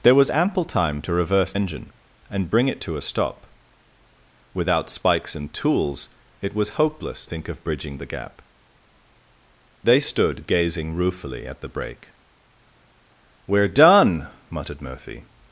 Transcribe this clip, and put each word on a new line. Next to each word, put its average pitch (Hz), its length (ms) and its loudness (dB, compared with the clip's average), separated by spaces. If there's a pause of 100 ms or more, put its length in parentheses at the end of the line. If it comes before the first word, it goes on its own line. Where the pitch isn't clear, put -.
There 131 120 8
was 139 160 4
ample 180 340 0
time 78 380 -2
to 85 120 -4
reverse 87 400 2
engine 85 400 -6 (380)
and 95 200 -4
bring 123 180 2
it - 140 -4
to 82 140 -4
a 73 60 -6
stop. - 440 -4 (1080)
Without 85 360 0
spikes - 440 0
and 73 180 -6
tools 87 580 -2 (300)
it 98 140 -4
was 104 260 -2
hopeless - 460 -4
think 82 220 -8
of 80 160 -10
bridging 76 340 -4
the 69 80 -10
gap. - 360 -12 (1400)
They 123 160 6
stood 85 460 -2
gazing 82 500 0
ruefully 71 500 -2
at 67 140 -12
the 73 80 -10
break. 60 440 -10 (1300)
"We're 101 220 2
done!" 123 600 6 (200)
muttered 73 320 -8
Murphy. 60 460 -12 (260)